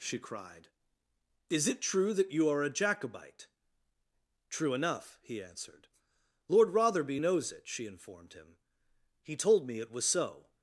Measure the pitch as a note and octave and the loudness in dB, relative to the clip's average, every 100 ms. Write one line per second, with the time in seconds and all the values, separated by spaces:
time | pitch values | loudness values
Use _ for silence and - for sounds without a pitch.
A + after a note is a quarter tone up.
0 | - B2+ - A2 F#2 E2+ E2 _ _ _ | -6 -8 -8 -12 -12 -20 -20 _ _ _
1 | _ _ _ _ _ D#3+ F#3 - - F#3+ | _ _ _ _ _ 0 0 0 -2 0
2 | G3 G3 F#3+ D3+ D#3 C#3+ C#3+ C3 G3+ G3+ | 2 2 0 2 2 2 0 0 0 0
3 | A#2+ G2 C#2+ - - _ _ _ _ _ | -6 -10 -18 -20 -20 _ _ _ _ _
4 | _ _ _ _ _ - D#3 B2+ E3 B2+ | _ _ _ _ _ -2 -2 0 -2 -4
5 | - - - A2+ F2+ - - D2+ _ _ | -10 -20 -10 -10 -10 -14 -16 -16 _ _
6 | _ _ _ _ - G3 A3 G3+ A3+ F#3 | _ _ _ _ 4 6 6 4 4 2
7 | C#3 C#3 E3 F3+ B2 E2 - - A2 F#2 | -2 0 2 2 -2 -10 -12 -8 -8 -12
8 | - F2 E2+ F2+ D#2+ E2 _ _ _ _ | -18 -18 -18 -20 -20 _ _ _ _ _
9 | _ _ - D3+ G3 G#3+ B2+ A2+ A2+ A#2+ | _ _ -10 0 6 6 4 -8 -6 -4
10 | - F3+ B2 C#2+ _ _ | 0 0 -2 -6 _ _